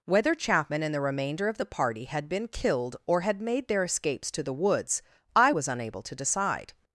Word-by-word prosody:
Whether 210 - +4
Chapman 155 - +1
and 155 -1 -2
the 145 - -1
remainder 140 +7 -1
of 220 0 -2
the - - -2
party 115 +1 -2
had 150 +2 -5
been 195 +8 -3
killed 125 - -1
or 175 +1 +3
had 210 +2 -1
made 245 +4 -2
their 195 -3 +2
escapes 155 -6 -1
to 155 - -3
the 135 -3 -5
woods 190 +9 +1 0.3
I 250 +5 +9
was 215 - +2
unable 120 -3 -5
to - - -9
decide. 195 +9 0
155 Hz, 205 wpm, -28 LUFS, 135-205 Hz, 0.3 s, I